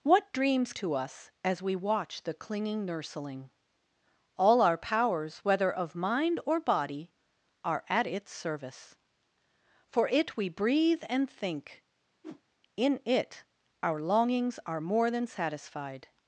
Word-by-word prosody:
What 385 +6 +5
dreams 260 -2 +2
to 180 -7 -2
us 130 0 -5
as 185 0 0
we 190 0 0
watch 200 -2 -2
the 165 - -4
clinging 215 +2 -4
nursling! 145 -6 -8 0.9
All 220 +6 +7
our 165 -1 +6
powers, 175 -6 0
whether 195 -2 +3
of 175 -3 -5
mind 245 - +1
or 315 +4 +2
body, 145 - -1 0.5
are - - -2
at 240 - +3
its 200 +3 -6
service; 150 -6 -8 0.9
for 235 - +2
it 305 +5 +2
we 205 -4 -2
breathe 295 - +3
and 260 +2 +1
think, 170 - -7 0.9
in 265 +5 +2
it 255 +2 0 0.4
our 160 -3 0
longings 235 +7 +2
are 165 -1 -4
more 220 +8 +2
than 240 0 -1
satisfied! 150 - -7
200 Hz, 135 wpm, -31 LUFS, 160-245 Hz, 0.9 s, All